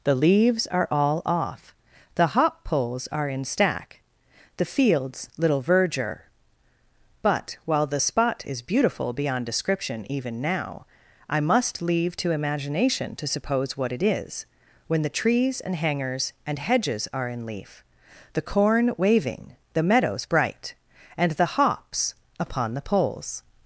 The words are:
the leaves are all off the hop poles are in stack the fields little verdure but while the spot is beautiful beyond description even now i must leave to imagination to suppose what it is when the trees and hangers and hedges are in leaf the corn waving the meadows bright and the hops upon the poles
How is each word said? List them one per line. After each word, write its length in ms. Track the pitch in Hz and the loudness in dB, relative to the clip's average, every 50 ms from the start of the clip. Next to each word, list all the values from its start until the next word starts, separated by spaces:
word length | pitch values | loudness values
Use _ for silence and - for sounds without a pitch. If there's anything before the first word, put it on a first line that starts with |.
| _ | _
the 120 | 147 139 | 2 2
leaves 500 | 127 147 170 196 208 226 240 240 226 - | 4 6 6 6 6 6 4 4 2 -4
are 200 | - - 180 180 - | -2 0 -2 0 2
all 320 | 151 147 143 143 151 165 - | 2 2 2 2 0 0 0
off 480 | - 170 170 139 90 - - - - _ _ _ _ _ - _ _ _ | -2 0 0 -2 -4 -6 -12 -18 -20 _ _ _ _ _ -20 _ _ _
the 120 | - 170 | 0 2
hop 360 | 151 - 233 302 320 - _ _ | 2 4 2 2 2 0 _ _
poles 440 | - 165 143 123 117 123 127 - - | -2 0 0 0 0 -4 -6 -8 -6
are 180 | - 151 147 143 | -4 -4 -4 -2
in 160 | 135 135 135 | -4 -4 -4
stack 560 | - - - 208 175 107 - - _ - _ _ _ _ _ _ _ _ _ - _ _ | -6 0 0 0 0 0 -4 -10 _ -20 _ _ _ _ _ _ _ _ _ -20 _ _
the 80 | - 175 | -4 -4
fields 640 | - - - 269 233 175 139 131 131 - - - - _ | -2 2 2 4 4 4 2 0 -4 -8 -10 -12 -12 _
little 240 | - 160 160 147 139 | -2 0 2 2 0
verdure 600 | 123 147 180 185 185 170 - 135 117 104 - - - _ _ _ _ _ _ _ _ _ _ _ _ _ _ _ _ _ _ _ | 2 4 4 4 4 2 -2 -4 -4 -4 -6 -10 -14 _ _ _ _ _ _ _ _ _ _ _ _ _ _ _ _ _ _ _
but 360 | - 208 170 - - - - - _ | 0 2 2 2 -2 -10 -16 -10 _
while 200 | - 156 147 151 | 0 2 2 2
the 160 | 139 143 139 | 0 0 0
spot 460 | - - - - 233 240 - - - | 0 0 2 2 0 0 -2 -6 -8
is 160 | - 139 120 | -8 -8 -8
beautiful 500 | 120 - 185 262 269 185 - - 131 123 | -6 -2 2 2 2 2 0 -2 -6 -4
beyond 320 | 120 131 143 143 131 127 120 | -2 -2 -2 -2 -2 -2 -4
description 680 | 113 110 - - - 196 190 - - 123 110 104 - | -4 -4 -4 -2 -2 -2 -2 -2 -8 -8 -8 -6 -6
even 300 | 143 139 127 123 113 117 | -6 -6 -4 -6 -6 -4
now 460 | 131 160 185 165 110 98 92 - - _ _ _ _ _ _ _ _ - | -4 -2 -2 -4 -6 -8 -12 -16 -18 _ _ _ _ _ _ _ _ -4
i 140 | - 151 | -2 0
must 400 | 147 156 185 247 240 - - - | 2 4 2 2 2 0 -6 -4
leave 340 | 170 170 170 170 170 175 170 - | -2 0 0 0 0 -2 -4 -2
to 140 | - 175 | -2 -2
imagination 800 | 160 147 151 147 147 147 139 143 143 165 233 262 - - 131 - - | 0 0 -2 -2 -4 -4 -4 -4 0 0 0 0 0 -2 -6 -8 -6
to 120 | - 156 135 | -8 -6 -6
suppose 480 | - 143 - - 143 131 135 135 - | -6 -6 -4 -2 -2 0 0 -2 -4
what 160 | 143 131 120 | -4 -4 -4
it 100 | 123 123 | -2 0
is 440 | 175 214 185 - 85 - - - - _ _ _ _ _ _ _ _ _ | 0 0 0 -2 -4 -8 -12 -12 -14 _ _ _ _ _ _ _ _ _
when 140 | 160 160 | -2 0
the 80 | 151 147 | 0 -2
trees 500 | - - - 226 240 240 254 262 254 - | -4 0 0 2 2 2 2 0 -2 -4
and 160 | - - 185 | -4 -4 -4
hangers 560 | 151 165 156 147 139 135 131 127 131 - - _ _ _ | -2 -2 -2 -2 -2 -4 -4 -4 -4 -6 -6 _ _ _
and 120 | 151 147 135 | -6 -6 -4
hedges 480 | 143 175 247 254 208 151 113 104 - - | 0 0 0 2 2 0 -2 -4 -6 -6
are 160 | - 135 127 123 | -4 -4 -4 -4
in 180 | 123 120 117 | -6 -6 -8
leaf 380 | 113 107 98 - - - - _ _ _ _ _ _ - - - _ | -8 -8 -10 -12 -14 -20 -20 _ _ _ _ _ _ -20 -20 -20 _
the 100 | _ 156 | _ -6
corn 520 | - - - 202 202 214 220 233 240 240 - | -4 0 2 4 4 4 4 4 2 0 0
waving 640 | - 180 202 226 220 147 123 - - - - - _ _ _ _ | 2 4 4 4 4 2 0 -8 -8 -16 -20 -20 _ _ _ _
the 80 | 165 | 0
meadows 420 | 160 180 226 254 190 120 98 - | 2 4 4 4 4 2 -2 -4
bright 540 | - _ 165 156 131 - - _ - - - _ _ _ _ - - - - | -4 _ 2 2 2 0 -4 _ -16 -18 -18 _ _ _ _ -20 -20 -16 -2
and 140 | - 175 170 | 0 0 0
the 260 | 156 - 175 165 - | 4 2 0 2 4
hops 560 | - 285 226 - - _ _ - - - - - _ _ _ _ - | 2 2 2 2 -2 _ _ -6 -4 -4 -4 -6 _ _ _ _ -8
upon 360 | - - - 139 120 110 117 | -6 -4 -2 -2 -2 -2 -2
the 80 | 139 - | -6 -2
poles 580 | - 202 196 156 107 - - 147 - - - _ _ _ _ _ | 2 2 2 2 2 -2 -6 -10 -10 -12 -12 _ _ _ _ _